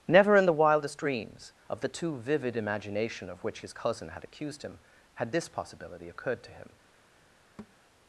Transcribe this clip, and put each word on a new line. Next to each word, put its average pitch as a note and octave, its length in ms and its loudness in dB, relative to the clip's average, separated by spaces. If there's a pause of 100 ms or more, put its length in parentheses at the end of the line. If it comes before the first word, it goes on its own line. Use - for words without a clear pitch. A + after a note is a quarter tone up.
Never G3+ 280 8
in F#3+ 120 8
the E3+ 60 4
wildest D3+ 440 4
dreams C3 560 -6 (180)
of G2+ 120 -6
the C3 80 -2
too E3 260 -6
vivid B2+ 400 -2
imagination G#2 720 -4
of F2+ 140 -12
which G#2+ 180 -6
his - 120 -14
cousin G#2+ 380 -6
had E2 140 -12
accused - 400 -12
him F2+ 160 -12 (360)
had A#2 180 -4
this E3 160 -2
possibility E2+ 640 -10
occurred - 340 -6
to - 80 -20
him. E2 200 -18 (1400)